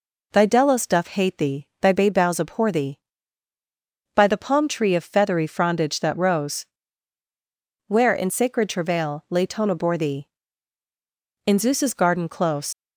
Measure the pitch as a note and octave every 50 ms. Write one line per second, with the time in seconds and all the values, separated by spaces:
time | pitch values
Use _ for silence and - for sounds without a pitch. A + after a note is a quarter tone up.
0 | _ _ _ _ _ _ - G3+ G#3+ G3+ - A#3+ C#4 C#4+ C4 A#3 - _ - E3+
1 | F3 - - G3 F#3+ F#3 - - D#3 C#3 C#3 C#3+ - _ _ _ - G3 F#3+ G3
2 | G3 G#3 F#3 G3 F3+ F3 E3+ - E3 - - - A3 A3 E3+ D#3+ C#3 C3+ C#3+ _
3 | _ _ _ _ _ _ _ _ _ _ _ _ _ _ _ _ _ _ _ _
4 | _ _ _ - G#3 G3 G#3 G3+ - - C4+ D4 D4+ D4 - - A3+ G3 F3+ E3+
5 | - - - G3+ G#3 G3+ F3+ E3+ D#3 D#3 - - F3 F3 E3+ E3 D#3+ D3 - -
6 | - G#3+ - D#3+ F3+ F#3+ F3+ D#3 D3 D3 - - - _ _ _ _ _ _ _
7 | _ _ _ _ _ _ _ _ _ _ _ _ _ _ _ _ _ _ G3+ A3+
8 | B3 A#3 F#3+ - F#3 F#3 - - A#3+ B3+ - B3 A3 F#3+ - F#3 E3 F3 F3 E3+
9 | D#3+ D3 D3 D3+ _ _ F3 F3 F#3 - - - G#3+ G#3 F3+ D#3+ F3+ E3+ E3+ D#3
10 | D#3+ D3 C#3 C#3 D3 _ _ _ _ _ _ _ _ _ _ _ _ _ _ _
11 | _ _ _ _ _ _ _ _ _ G3+ G3+ G3 G#3 B3 C#4 - D4 B3 - -
12 | F#3 F3 F3 F3 E3+ D#3+ - - F#3 E3 D3+ C#3+ D3 - - _ _ _ _